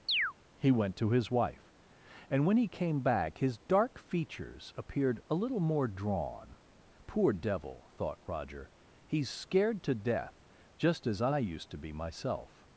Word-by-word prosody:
He 135 -2 +6
went 105 -7 +2
to 110 -2 +1
his 120 -4 +3
wife. 120 -1 0 0.6
And 135 +1 +3
when 195 +6 +6
he 240 -2 +5
came 165 -5 -1
back - - +2
his 130 -4 0
dark 205 +7 +4
features 170 -4 -6
appeared 130 -5 -1
a 155 - +3
little 230 +4 0
more 155 -5 +2
drawn. 95 - -4 0.5
"Poor - - +3
devil," 65 -1 -5
thought - - -4
Roger, 70 -1 -8 0.4
"he's 150 -5 -1
scared 200 +1 +1
to 140 - +2
death 115 0 -3 0.3
just 165 -3 +2
as 115 -1 0
I 135 +4 +3
used 95 - -4
to - - -10
be 75 +1 -10
myself." 80 +2 -6
130 Hz, 155 wpm, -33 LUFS, 105-165 Hz, 0.6 s, He